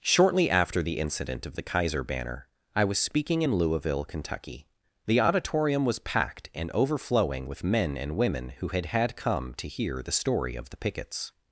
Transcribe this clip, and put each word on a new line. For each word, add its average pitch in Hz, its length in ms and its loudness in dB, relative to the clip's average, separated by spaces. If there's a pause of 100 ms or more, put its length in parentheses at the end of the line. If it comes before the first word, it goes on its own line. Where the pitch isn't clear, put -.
Shortly 180 460 6
after 90 320 4
the 80 160 0
incident 67 480 -4
of - 80 -8
the - 80 -6
"Kaiser 78 420 0
banner" 62 440 -6 (280)
I 107 80 4
was 101 140 2
speaking 165 460 0
in 135 140 2
Louisville, 78 500 2
Kentucky. - 600 -8 (420)
The 113 120 6
auditorium 151 640 2
was 120 160 0
packed - 540 -2
and 80 180 -4
overflowing 101 760 0
with 69 160 -8
men 90 340 2
and 73 180 -4
women 73 420 0
who 90 100 -4
had 90 180 -2
had 117 300 0
come 67 400 -2
to - 120 -8
hear 71 360 -4
the - 80 -6
story 69 420 0
of 60 160 -10
the - 60 -14
pickets. - 560 -6 (200)